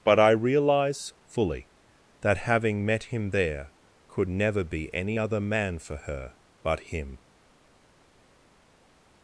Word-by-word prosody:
But 105 Hz, -1 st, +7 dB
I 110 Hz, 0 st, +10 dB
realize 140 Hz, +4 st, +3 dB
fully -, -, -3 dB, 0.5 s
that -, -, +1 dB
having 110 Hz, -3 st, +2 dB
met 110 Hz, +1 st, +1 dB
him 110 Hz, -6 st, -4 dB
there 75 Hz, -7 st, -1 dB, 0.3 s
could 100 Hz, -2 st, -2 dB
never 100 Hz, +2 st, +1 dB
be 80 Hz, -1 st, -7 dB
any 105 Hz, +5 st, -1 dB
other 110 Hz, -1 st, -1 dB
man 100 Hz, -4 st, -1 dB
for 75 Hz, -1 st, -10 dB
her 70 Hz, -4 st, -10 dB, 0.3 s
but 80 Hz, 0 st, 0 dB
him. 70 Hz, -7 st, -9 dB
105 Hz, 125 wpm, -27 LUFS, 80-110 Hz, 0.5 s, I